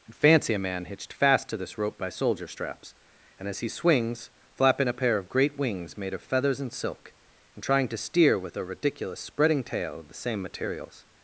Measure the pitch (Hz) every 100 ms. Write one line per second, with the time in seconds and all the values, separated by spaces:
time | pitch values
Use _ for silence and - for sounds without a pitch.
0 | - - 151 160 - 104 95 92 90 101
1 | - - 139 135 - 101 87 - 107 -
2 | - - 131 92 85 - 82 - - _
3 | _ _ _ _ 98 95 117 - 170 139
4 | 113 120 - _ _ - 131 131 127 123
5 | 127 107 92 131 143 131 131 95 85 -
6 | 95 92 - 131 139 120 131 - 104 -
7 | - _ _ _ _ - - 135 127 113
8 | - 175 156 104 90 107 90 95 147 -
9 | 98 87 - - 156 147 - 107 85 76
10 | 73 - 123 110 92 - 104 82 69 -
11 | _ _